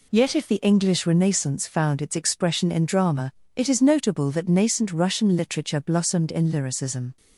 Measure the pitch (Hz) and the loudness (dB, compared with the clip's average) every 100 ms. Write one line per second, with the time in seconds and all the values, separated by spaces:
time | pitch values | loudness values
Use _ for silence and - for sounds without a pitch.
0 | _ 214 269 320 - 202 202 202 190 180 | _ 2 2 0 -2 0 4 4 4 0
1 | 175 170 190 185 147 139 - 175 156 143 | 2 2 2 0 -2 -4 -4 -2 0 -2
2 | 147 170 - - 175 - 175 165 160 190 | -4 -4 -4 -2 -2 0 -2 0 0 2
3 | 185 139 131 - - - 254 254 262 302 | 0 0 -4 -10 -12 -4 -2 2 4 4
4 | - 151 143 151 180 180 220 - 214 160 | 0 -2 -2 -2 0 2 2 0 -4 0
5 | 185 - 214 175 170 - - 151 - 165 | -2 0 0 0 -2 -6 -4 -4 0 -2
6 | 165 175 160 - 165 156 131 - 135 127 | 0 -2 -2 0 0 0 -4 -6 -6 -6
7 | 123 - _ | -8 -12 _